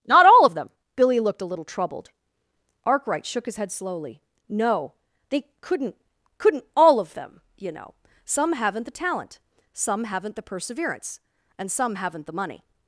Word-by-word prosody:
"Not 340 +8 +10
all 470 +6 +12
of - - +5
them?" - - -8 0.2
Billy 255 -2 +4
looked 205 -3 -1
a - - -5
little 175 -3 -8
troubled. 180 +2 -7 0.7
Arkwright 275 +1 0
shook 245 -1 -6
his 235 - -7
head 205 -3 -6
slowly. 175 - -9 0.3
"No. 225 +2 -1 0.4
They 285 0 -3
couldn't 365 +1 -4 0.4
couldn't 410 - +2
all 310 -7 +8
of 160 -6 -9
them, - - -14
you - - -9
know. - - -17 0.3
Some 305 +4 0
haven't 225 -4 -2
the 290 - -14
talent, 355 +4 -5 0.3
some 225 +1 -2
haven't 210 +1 -7
the 220 - -10
perseverance, 240 - -7 0.4
and 190 -1 -6
some 245 -6 -1
haven't 175 -5 -7
the 160 - -13
money." 195 +3 -8
220 Hz, 170 wpm, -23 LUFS, 190-280 Hz, 0.7 s, all